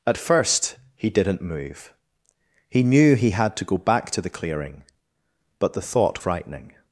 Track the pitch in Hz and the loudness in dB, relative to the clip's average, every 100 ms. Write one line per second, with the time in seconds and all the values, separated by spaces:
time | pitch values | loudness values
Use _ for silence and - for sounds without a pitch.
0 | - - - 170 120 - - - _ _ | -2 -4 2 2 2 -2 -2 -10 _ _
1 | 110 104 95 95 90 78 69 71 - _ | 0 0 0 -2 -6 -8 -10 -14 -20 _
2 | _ _ _ _ _ _ _ 127 123 135 | _ _ _ _ _ _ _ 0 4 6
3 | 151 127 117 95 110 - 95 92 - 117 | 6 4 2 2 -2 -2 -4 -2 2 0
4 | - - 87 - 85 76 71 71 - _ | -2 -8 -8 -8 -6 -6 -8 -14 -20 _
5 | _ _ _ _ _ _ 98 - - 123 | _ _ _ _ _ _ -2 -2 -2 0
6 | 101 - 95 85 - 69 64 _ _ | 0 0 -6 -6 -8 -14 -16 _ _